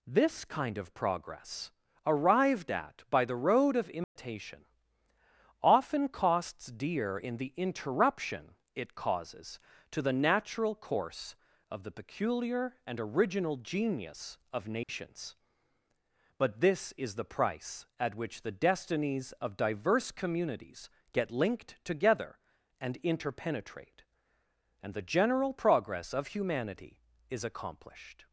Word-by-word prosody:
This 320 - +3
kind 120 -9 -4
of 95 -4 -10
progress, - - -4 0.4
arrived 185 - +5
at - - -5
by 130 -3 +6
the 125 0 -2
road 240 - +5
of 240 - +1
imitation, 125 - -9 1.0
often 280 +4 +6
costs 175 - 0
dear 120 - -2
in 120 0 -6
the 130 +3 -6
interruption 175 -7 0 0.2
it - - -7
causes - - -4 0.3
to 155 - -2
the 135 -2 +2
natural 210 - +3
course 215 - -5 0.3
of - - -9
the - - -9
peculiar 245 +3 -2
and 120 -2 -6
original 155 - +1
genius 170 - -4
of 105 - -5
nations; 115 +2 -7 1.0
but 105 - +1
this 190 0 +4
is 130 -6 -5
the - - -5
price - - -2
at - - -1
which 115 0 -7
the 110 -4 -7
destinies 150 - +1
of 115 -5 -6
diverse 110 - +2
communities 170 - -5 0.2
get - - +1
linked 175 - 0
together 200 +6 +3 0.4
and 125 -1 -5
interpenetrate, 155 - -4 0.8
and 100 0 -11
the 105 -3 -6
general 250 - +3
progress 265 - +3
of - - -2
humanity 150 - -4 0.3
is - - -5
accomplished. - - -10
155 Hz, 120 wpm, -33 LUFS, -, 1.0 s, by